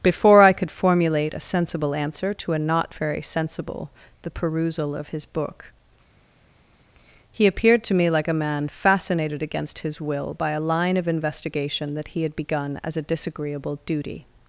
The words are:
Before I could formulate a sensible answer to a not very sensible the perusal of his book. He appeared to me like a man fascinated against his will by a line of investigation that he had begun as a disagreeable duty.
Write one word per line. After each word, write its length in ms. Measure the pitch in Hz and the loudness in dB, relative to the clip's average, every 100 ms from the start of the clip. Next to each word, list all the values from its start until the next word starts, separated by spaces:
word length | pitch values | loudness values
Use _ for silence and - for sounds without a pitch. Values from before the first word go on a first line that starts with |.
Before 380 | 185 - 214 202 | 2 4 8 10
I 100 | 196 | 8
could 200 | 185 175 | 6 -4
formulate 640 | - 185 175 165 156 151 | 0 2 4 4 2 -2
a 40 | - | -4
sensible 540 | - 180 170 160 147 | -2 0 0 -2 -2
answer 400 | 147 147 - 190 | -2 -4 -4 -6
to 200 | 208 - | -4 -2
a 60 | 156 | -2
not 320 | 156 165 - | 2 0 -2
very 300 | - 156 147 | -4 -4 -4
sensible 720 | 151 160 160 - - - 143 - - _ | -4 -4 -4 -6 -8 -10 -12 -16 -20 _
the 80 | 165 | -12
perusal 640 | - 165 160 165 160 147 | -4 -2 0 -2 -2 -4
of 140 | 147 147 | -6 -8
his 180 | 151 - | -10 -6
book. 380 | 160 147 - - _ _ _ _ _ _ _ _ _ _ _ _ _ _ _ _ | -6 -6 -8 -20 _ _ _ _ _ _ _ _ _ _ _ _ _ _ _ _
He 140 | - 208 | 2 2
appeared 360 | - 226 233 | 4 4 4
to 100 | - | 4
me 140 | 190 175 | 2 4
like 200 | 160 156 | 2 0
a 40 | |
man 360 | 160 151 147 147 | -2 0 -2 -4
fascinated 760 | - 196 190 - 170 156 147 | 0 2 2 2 -2 -2 -4
against 380 | 151 151 151 - | -4 -4 -6 -6
his 200 | 156 151 | -6 -6
will 340 | 151 143 147 | -4 -4 -4
by 160 | 160 156 | -4 -2
a 100 | 151 | -2
line 360 | 160 165 180 185 | 0 0 2 2
of 120 | 170 | 0
investigation 840 | 165 156 - 156 147 143 - 147 | 0 -2 -4 -6 -4 -4 -4 -6
that 140 | 151 147 | -6 -6
he 140 | 165 | -2
had 140 | 160 156 | -2 -4
begun 420 | 151 151 143 139 | -4 -4 -2 -6
as 120 | 156 160 | -4 -6
a 60 | |
disagreeable 800 | 147 160 - 151 147 147 147 147 | -2 -4 -4 -6 -6 -6 -6 -8
duty. 400 | - 151 - 160 - _ | -4 -4 -4 -12 -16 _